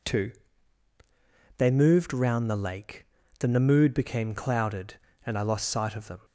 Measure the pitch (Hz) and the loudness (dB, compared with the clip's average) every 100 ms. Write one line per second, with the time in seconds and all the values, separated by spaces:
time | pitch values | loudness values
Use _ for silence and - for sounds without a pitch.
0 | - 113 104 - _ _ _ _ _ _ | -2 -2 -4 -8 _ _ _ _ _ _
1 | _ _ _ _ _ - 127 131 151 175 | _ _ _ _ _ 0 2 4 6 4
2 | 170 127 127 117 113 104 98 92 - - | 2 -2 0 0 -2 -2 -4 -8 -14 -20
3 | _ _ _ _ 123 123 131 143 151 127 | _ _ _ _ 0 2 4 6 4 2
4 | - 120 110 107 - 120 110 101 95 - | -4 -4 -6 -6 -4 -2 -2 -6 -12 -18
5 | _ _ - 107 104 107 - 117 107 110 | _ _ -6 -4 -2 -2 -4 -4 -4 -8
6 | 104 92 _ | -14 -18 _